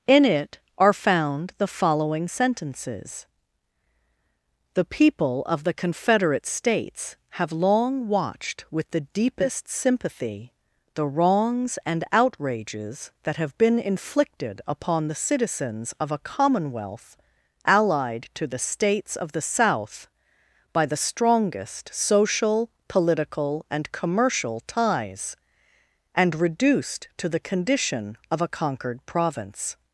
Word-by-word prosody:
In 280 +2 +10
it 145 - +1 0.2
are 200 +2 +8
found 170 -4 +1
the 200 - +1
following 155 -1 0
sentences: 180 - -4 1.5
"The 180 - +3
people 155 - +3
of 165 -3 -2
the 175 - +1
Confederate 175 - +2
States 235 -4 -2
have 180 -4 -3
long 220 +9 +2
watched 200 -4 -2
with 160 0 -4
the 165 - -1
deepest 240 - -1
sympathy 125 - -2 0.4
the 150 -1 -1
wrongs 205 - +2
and 165 +2 -2
outrages 130 - 0
that 155 -1 -3
have 155 -5 -4
been 230 +1 +5
inflicted 200 - -2
upon 160 +2 -2
the 155 0 -5
citizens 140 - -2
of 155 -1 -3
a 150 - -2
Commonwealth 140 - -1 0.5
allied 145 - +3
to 155 - -4
the 130 -1 -7
States 205 +5 0
of 175 -4 -7
the 160 - -3
South - - +1 0.6
by 160 -1 +4
the 150 0 -3
strongest 220 - 0
social, 215 +2 +3 0.2
political, 155 -4 0
and 150 0 -4
commercial 175 - 0
ties, 115 - -2 0.8
and 175 -2 +4
reduced 255 - +1
to 175 - -3
the 165 0 -1
condition 170 - -1
of 160 +1 -1
a 170 - +1
conquered 130 -4 -5
province. 140 - -3
170 Hz, 115 wpm, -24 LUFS, 145-215 Hz, 1.5 s, In